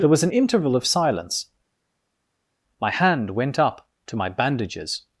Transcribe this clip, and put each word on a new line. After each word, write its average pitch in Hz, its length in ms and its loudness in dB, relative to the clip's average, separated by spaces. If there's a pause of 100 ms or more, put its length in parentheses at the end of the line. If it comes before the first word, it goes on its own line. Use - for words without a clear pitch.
There 156 140 6
was 156 80 0
an 185 80 2
interval 190 480 2
of 123 100 0
silence. 123 600 0 (1300)
My 107 100 0
hand 147 400 0
went 123 260 -2
up 143 300 0 (200)
to - 100 -10
my 95 140 -2
bandages. 107 720 -4 (180)